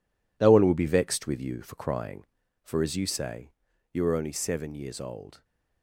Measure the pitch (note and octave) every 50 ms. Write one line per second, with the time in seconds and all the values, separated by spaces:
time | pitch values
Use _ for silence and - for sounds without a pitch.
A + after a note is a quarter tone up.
0 | _ _ _ _ _ _ _ _ G#2+ A2 A2 G#2+ G2 F#2 E2+ E2 F2 D#2 E2 F2+
1 | F2 - - - - D2 C#2+ B1 C2 C2 B1 A#1+ A1+ - - - - - C2+ B1
2 | A1 G1+ G1+ G1+ G1+ _ _ _ _ _ _ _ _ - - D#2+ D#2+ D2+ D#2 F#2
3 | F#2+ F#2 - - D2 A#1+ A1+ A#1 B1 - _ _ _ _ _ _ _ _ _ F2
4 | F2 E2+ E2 D#2+ D#2 D2+ D2 - - - F2 D#2 D#2 D2 D2 C#2+ C#2 C2+ B1 -
5 | C#2 B1 A#1+ G#1 G1+ G1+ - - _ _ _ _ _ _ _ _